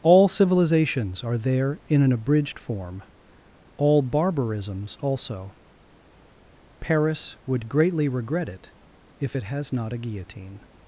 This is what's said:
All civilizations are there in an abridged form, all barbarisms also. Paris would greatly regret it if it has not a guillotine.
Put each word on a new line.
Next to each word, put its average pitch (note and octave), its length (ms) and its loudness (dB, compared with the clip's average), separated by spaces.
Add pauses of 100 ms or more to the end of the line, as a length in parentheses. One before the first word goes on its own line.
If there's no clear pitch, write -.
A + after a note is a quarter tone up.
All F#3 240 8
civilizations D#3+ 960 2
are A#2+ 140 -2
there C3 500 0
in D3 140 4
an C3+ 100 6
abridged C#3 460 0
form, F#2+ 460 -8 (760)
all D3 240 4
barbarisms A#2 1000 -2
also. A2 560 -6 (1200)
Paris D#3 680 -2
would B2 240 -4
greatly D#3 380 2
regret B2+ 420 -4
it F#2 220 -16 (480)
if C#3 180 -4
it B2+ 100 -4
has C#3+ 280 -6
not A#2 200 -4
a A#2+ 60 -6
guillotine. G2+ 600 -10 (260)